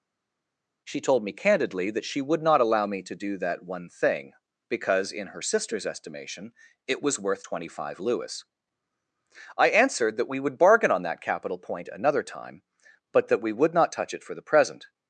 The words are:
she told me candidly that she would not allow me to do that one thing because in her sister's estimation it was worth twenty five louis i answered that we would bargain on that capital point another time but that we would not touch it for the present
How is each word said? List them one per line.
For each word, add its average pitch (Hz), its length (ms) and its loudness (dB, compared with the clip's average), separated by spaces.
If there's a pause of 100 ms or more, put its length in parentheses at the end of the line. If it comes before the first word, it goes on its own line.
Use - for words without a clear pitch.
(840)
she - 160 -6
told 123 240 2
me 98 80 -4
candidly 104 580 0
that 107 140 -4
she - 160 -6
would 151 220 0
not 156 180 4
allow 110 260 4
me 98 180 -6
to 95 120 -12
do 101 220 -6
that 87 240 -4
one 87 260 -10
thing 78 460 -2 (340)
because 95 440 0
in 90 160 -10
her 82 140 -12
sister's 214 440 -4
estimation 76 680 -12 (340)
it 131 160 -4
was 139 160 0
worth 98 280 -4
twenty 85 240 -8
five 76 320 -10
louis 92 460 -4 (1120)
i 156 100 6
answered 120 480 2
that 120 100 -2
we 135 120 -6
would 135 180 -4
bargain 214 320 6
on 92 140 2
that 82 180 -6
capital 92 380 -4
point 90 340 -10
another 123 300 0
time 62 400 -14 (480)
but 123 160 4
that 107 160 2
we 110 100 -2
would 156 220 2
not 160 160 4
touch 90 200 -6
it - 120 -10
for - 100 -14
the 80 80 -12
present 131 460 2 (240)